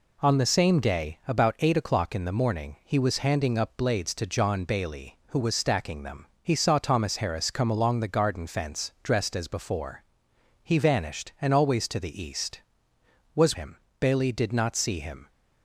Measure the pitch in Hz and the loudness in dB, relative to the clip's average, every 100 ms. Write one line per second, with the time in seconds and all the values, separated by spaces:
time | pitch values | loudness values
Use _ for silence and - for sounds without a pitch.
0 | _ _ 143 139 123 - 180 175 110 87 | _ _ 4 4 4 4 4 4 2 0
1 | 76 - - 113 113 - 156 165 - 117 | -4 -8 -4 2 2 4 2 2 2 0
2 | 85 98 90 101 127 85 73 - _ 143 | 2 -2 -2 0 0 -2 -8 -14 _ 0
3 | 127 - 135 143 135 113 110 - 123 110 | 2 0 0 2 2 0 -2 -2 0 0
4 | 85 - 101 - 104 98 87 101 87 71 | -4 -6 -4 0 2 0 -2 -2 -2 -8
5 | 67 _ _ 147 117 - - 101 - 76 | -14 _ _ -2 0 0 0 0 -2 -10
6 | 69 69 - _ - 160 - 147 - 123 | -10 -14 -18 _ -2 0 2 2 2 0
7 | 104 - 95 80 - - 117 110 117 120 | 0 -2 -4 -4 -4 -2 0 2 0 0
8 | 110 107 104 90 82 - 78 71 - _ | -2 0 0 -2 -8 -6 -6 -8 -10 _
9 | - 110 - 92 82 - - 92 69 - | 0 0 0 -6 -6 -10 -6 -6 -6 -12
10 | _ _ _ _ _ _ - 165 156 127 | _ _ _ _ _ _ -2 2 2 2
11 | 76 - - _ 139 139 147 120 - - | -2 -10 -14 _ 2 4 4 0 -2 -6
12 | 87 - 78 67 - - _ _ _ _ | -6 -8 -10 -8 -8 -10 _ _ _ _
13 | _ _ _ 147 160 - 76 - _ _ | _ _ _ 2 2 2 -10 -16 _ _
14 | 135 135 131 113 110 117 117 - - 87 | 0 2 0 0 0 0 0 -2 -4 -4
15 | 76 69 65 _ _ _ | -8 -12 -18 _ _ _